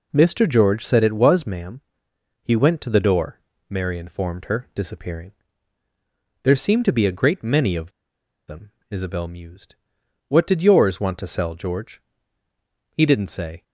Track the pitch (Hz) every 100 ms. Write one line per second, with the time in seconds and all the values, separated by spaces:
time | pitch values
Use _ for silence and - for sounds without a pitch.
0 | _ 143 170 - 208 120 101 107 - 120
1 | 110 107 127 175 131 90 87 127 _ _
2 | _ _ _ _ - 113 143 165 - 107
3 | 101 90 82 - _ _ _ 98 92 87
4 | 85 - 90 87 - 113 - - 95 -
5 | - 82 87 _ _ _ _ _ _ _
6 | _ _ _ _ 131 139 - 226 233 117
7 | 101 92 135 185 113 143 120 87 85 _
8 | _ _ _ _ - 80 104 _ _ 98
9 | 92 90 85 87 85 92 _ _ _ _
10 | _ _ _ 139 - 175 190 185 101 -
11 | 95 90 90 - 85 85 92 90 117 -
12 | _ _ _ _ _ _ _ _ _ -
13 | 151 127 98 - 82 85 _